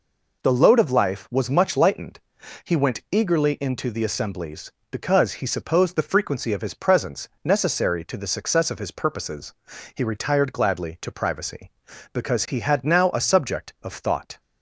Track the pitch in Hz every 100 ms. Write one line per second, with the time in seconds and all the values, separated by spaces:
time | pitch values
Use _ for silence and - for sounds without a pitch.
0 | _ _ _ _ 131 123 170 240 160 123
1 | 98 101 - 127 123 151 185 - 175 -
2 | 76 - _ _ - - - 165 135 117
3 | _ 208 190 165 147 147 135 127 123 110
4 | 110 - 107 92 80 78 - _ _ 120
5 | - 185 110 - 127 120 - 170 185 -
6 | - 196 202 135 120 101 101 - - 185
7 | 92 69 - _ 147 208 175 - 101 87
8 | 80 107 98 - - 165 160 101 104 -
9 | 156 98 - 76 - _ _ - - -
10 | 117 107 - 143 139 - 107 87 82 82
11 | - - 90 78 - - - _ _ -
12 | - 123 - 120 - 123 117 147 147 175
13 | 185 120 - 190 127 78 - _ 92 -
14 | 104 78 - - _ _